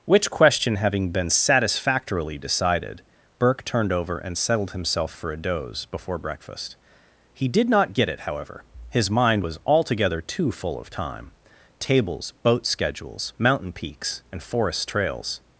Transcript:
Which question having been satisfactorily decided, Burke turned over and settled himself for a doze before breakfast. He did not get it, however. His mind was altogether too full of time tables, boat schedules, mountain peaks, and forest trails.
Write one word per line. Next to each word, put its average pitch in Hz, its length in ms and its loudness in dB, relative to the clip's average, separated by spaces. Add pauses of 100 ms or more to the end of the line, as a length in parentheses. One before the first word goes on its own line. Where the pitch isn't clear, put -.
Which 202 260 4
question 127 460 6
having 98 340 2
been 87 180 0
satisfactorily 104 1080 0
decided, 82 640 -2 (340)
Burke 123 260 2
turned 107 300 0
over 87 240 -2
and 90 180 -8
settled 104 360 0
himself 85 400 -2
for - 200 -6
a 78 60 -6
doze 80 540 -4
before - 260 -6
breakfast. - 580 -10 (580)
He 135 140 -2
did 214 220 2
not 202 240 4
get 110 160 2
it, 71 120 -8
however. 73 420 -8 (260)
His 101 220 0
mind 113 320 4
was 82 280 -2
altogether 107 540 2
too 139 320 -2
full 73 280 -6
of 60 100 -16
time 64 420 -8 (460)
tables, 98 540 0 (100)
boat 117 220 4
schedules, 71 760 -4
mountain 113 340 2
peaks, - 500 -10 (100)
and 90 100 -10
forest 107 460 -2
trails. 76 540 -4 (180)